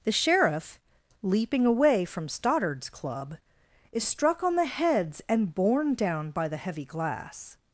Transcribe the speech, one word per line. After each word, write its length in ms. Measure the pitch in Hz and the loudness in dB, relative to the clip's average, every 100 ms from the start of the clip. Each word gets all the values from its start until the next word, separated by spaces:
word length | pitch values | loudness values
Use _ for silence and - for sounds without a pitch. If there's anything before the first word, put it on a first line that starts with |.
The 80 | - | 0
sheriff, 680 | - 320 370 214 156 - - _ _ _ _ | 0 2 4 4 0 -8 -20 _ _ _ _
leaping 440 | 190 214 233 277 | 0 0 2 2
away 400 | 247 233 294 220 | 4 6 4 4
from 220 | 175 - 156 | 0 -6 -8
Stoddard's 640 | - 233 311 185 135 - | -4 0 0 0 -4 -10
club, 480 | - 143 123 139 160 _ _ _ _ _ | -10 -8 -8 -10 -14 _ _ _ _ _
is 160 | 226 - | -6 -6
struck 340 | - 302 339 | 2 2 2
on 120 | 359 | 0
the 100 | 349 | 0
heads 560 | 311 - 339 254 165 - - | 0 0 2 2 0 -8 -2
and 240 | 226 196 | 0 0
borne 400 | 170 190 262 302 | 2 2 2 0
down 380 | 262 202 156 151 | 0 0 -2 -4
by 160 | 160 160 | -4 -4
the 100 | 147 | -4
heavy 280 | 190 156 | -6 -8
glass. 760 | 135 160 160 110 - - - - _ | -8 -4 -4 -4 -10 -16 -20 -20 _